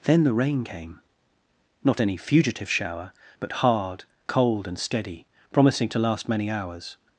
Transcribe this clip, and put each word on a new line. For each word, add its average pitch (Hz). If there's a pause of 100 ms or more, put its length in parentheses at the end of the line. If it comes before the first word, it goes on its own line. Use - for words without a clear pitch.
Then 165
the 139
rain 131
came, 82 (800)
not 123
any 101
fugitive 127
shower, 87 (260)
but -
hard, 98 (220)
cold 113
and 90
steady, 98 (260)
promising 135
to 120
last 113
many 107
hours. 90 (220)